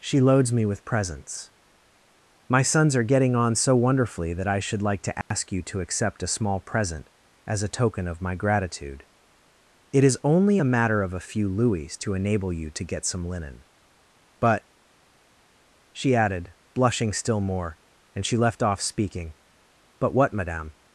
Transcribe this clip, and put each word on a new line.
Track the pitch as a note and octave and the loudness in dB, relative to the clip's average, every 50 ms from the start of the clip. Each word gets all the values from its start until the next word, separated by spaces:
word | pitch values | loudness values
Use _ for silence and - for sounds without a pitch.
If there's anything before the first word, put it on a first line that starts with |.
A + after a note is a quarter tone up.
| - | -4
She | - - C#3+ | 2 2 4
loads | B2+ C3 C3+ C3+ C3+ A#2 | 6 6 6 6 4 4
me | A#2+ A#2 A2 | 2 2 2
with | G#2 G2+ - _ | 0 -2 -4 _
presents | - - A2 G2+ F2 D#2 C#2 C2 - - - - - _ _ _ _ _ _ _ _ _ _ _ _ _ _ _ _ _ _ _ _ | -2 -2 -2 -2 -2 -6 -10 -12 -14 -14 -14 -14 -16 _ _ _ _ _ _ _ _ _ _ _ _ _ _ _ _ _ _ _ _
My | B2+ C3 | 2 2
sons | C3 - - D#3+ D#3 D#3 C3 | 2 4 4 4 4 4 4
are | B2+ A#2 A2 | 2 2 4
getting | C3+ C3 C3 B2+ B2 | 4 4 4 4 4
on | A#2+ A#2 A#2 A2+ | 2 2 2 2
so | - - C#3 C3 | 0 2 4 4
wonderfully | B2 A#2 B2+ C3+ C3 B2 - - - E2+ E2 | 4 4 4 2 2 0 -2 -2 -6 -4 -4
that | F2 F2 F#2+ G2+ | -2 -2 -2 0
I | G2 G2+ | 0 -2
should | - - A2+ G2+ | -2 -2 -4 -2
like | G2+ G#2 G2+ F#2 | 0 0 -2 -2
to | - - - - | -4 -8 -6 -6
ask | - _ G2+ - - - | -6 _ -6 -6 -6 -4
you | G2+ F#2 E2+ | -6 -6 -6
to | - - G2 | -4 -6 -6
accept | F2 - - - A#2 G2+ - - | -6 -4 -4 -2 -2 -4 -4 -6
a | F#2 F2 - | -6 -6 -4
small | - A2 G2+ G2 F#2+ | -4 -2 -2 -2 -4
present | - - - A2+ G#2+ E2+ E2 D2+ - _ _ _ _ _ _ _ _ | -4 -4 -2 -2 -2 -2 -6 -10 -12 _ _ _ _ _ _ _ _
as | - G#2+ G2 | -6 -4 -4
a | G#2 G2+ | -4 -6
token | - - B2+ A2 - - F2+ F2 | -2 0 0 0 0 -2 -6 -6
of | E2+ E2+ | -6 -4
my | F#2 F2+ F#2 | -4 -6 -4
gratitude. | F2+ G#2 G#2 G#2 G#2 F#2 E2+ - - C#2+ C#2 C#2 C#2+ - _ _ _ _ _ _ _ _ _ _ _ _ _ _ _ _ _ | -2 0 2 2 2 0 -2 -8 -10 -12 -12 -14 -14 -18 _ _ _ _ _ _ _ _ _ _ _ _ _ _ _ _ _
It | - C#3 | 2 4
is | C3 C3+ A#2+ - - | 4 4 4 2 2
only | C#3+ D#3 F3+ G3 G3+ G3+ | 2 4 4 4 4 4
a | G3 D3+ B2+ | 2 2 2
matter | B2+ A#2+ A#2 A2 A2 G#2 | 2 2 2 2 2 0
of | G2 F2+ F#2 | 0 -2 -4
a | F2+ | -8
few | - - - G#2+ G#2 G2 | -10 -6 -4 -2 -2 0
louis | F#2 G#2 A#2+ B2 G2+ E2 C#2+ - - - | 0 2 2 2 2 0 -4 -8 -12 -8
to | - G#2+ F#2+ | -6 -4 -2
enable | F#2+ F#2+ G2+ G#2+ G#2 F#2+ F#2 | -2 0 0 0 0 0 -2
you | F2 E2 D#2+ D#2 | -4 -4 -6 -8
to | - - F#2 | -8 -10 -8
get | E2 - D2+ - | -6 -6 -6 -4
some | - - F#2 F2 | -6 -6 -4 -6
linen. | F2 F2+ F2 D#2 C#2+ B1 B1 - _ _ _ _ _ _ _ _ _ _ _ _ _ _ _ | -6 -6 -8 -8 -10 -14 -18 -20 _ _ _ _ _ _ _ _ _ _ _ _ _ _ _
But," | - A#2 A2 G2+ _ _ _ _ _ _ _ _ _ _ _ _ _ _ _ _ _ _ _ _ _ _ _ _ _ _ | 2 2 2 2 _ _ _ _ _ _ _ _ _ _ _ _ _ _ _ _ _ _ _ _ _ _ _ _ _ _
she | _ - - C#3 A#2+ | _ -4 0 2 2
added, | A#2 A2 G2+ F#2+ F2 E2+ - - _ _ _ _ | 4 2 0 0 -4 -8 -10 -16 _ _ _ _
blushing | B2 B2+ A#2+ - - A#2+ G#2+ | 0 0 0 0 0 -2 -2
still | F#2 - - - A2+ G#2 | -2 -2 -2 0 0 0
more, | G2 F#2+ F#2+ F#2 F2 E2 D#2+ _ _ _ _ _ _ _ _ | 0 -2 -2 -4 -4 -8 -10 _ _ _ _ _ _ _ _
and | G2+ F#2+ | -8 -4
she | - B2+ | -2 0
left | A2 A#2 A#2 - - | 2 2 0 0 0
off | B2 G#2+ G2 - | 0 0 0 -2
speaking," | - - - - G#2+ F#2 - F#2 E2+ D#2+ - _ _ _ _ _ _ _ _ _ _ _ _ | -4 -6 -2 -2 -4 -4 -4 -8 -10 -10 -14 _ _ _ _ _ _ _ _ _ _ _ _
But | _ C3+ A#2 - | _ -4 0 2
what, | B2+ C#3 - - | 2 2 2 0
Madame | G#2 F2+ E2+ E2 D#2+ D#2 D#2 - _ _ _ | -4 -4 -4 -6 -8 -8 -10 -14 _ _ _